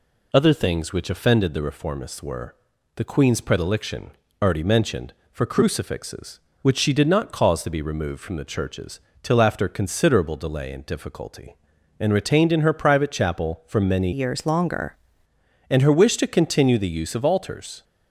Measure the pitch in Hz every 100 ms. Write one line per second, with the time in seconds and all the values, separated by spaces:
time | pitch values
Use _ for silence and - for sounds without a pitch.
0 | _ _ _ - 156 147 95 85 78 90
1 | - 90 123 117 92 78 73 - 85 69
2 | 64 - 71 62 60 _ _ _ _ -
3 | 117 - 131 117 - 98 82 107 - 58
4 | - _ _ _ 98 80 85 113 107 64
5 | 62 _ _ - 127 - 226 - 98 -
6 | - - - - _ _ 135 127 - 139
7 | 147 196 - - 107 85 87 80 76 78
8 | 76 69 - 80 67 - 69 - - -
9 | _ _ - 120 110 - 95 - 98 -
10 | 170 117 80 73 80 76 65 69 71 76
11 | - - 57 - - _ _ _ _ _
12 | 107 104 - 147 165 160 156 156 151 139
13 | 143 - 92 85 80 82 _ 110 95 95
14 | 92 135 127 - 160 165 175 - - _
15 | _ _ _ _ _ _ _ 131 143 151
16 | 233 - 262 - 160 - 131 117 95 80
17 | 80 117 139 185 - - - - _ _
18 | _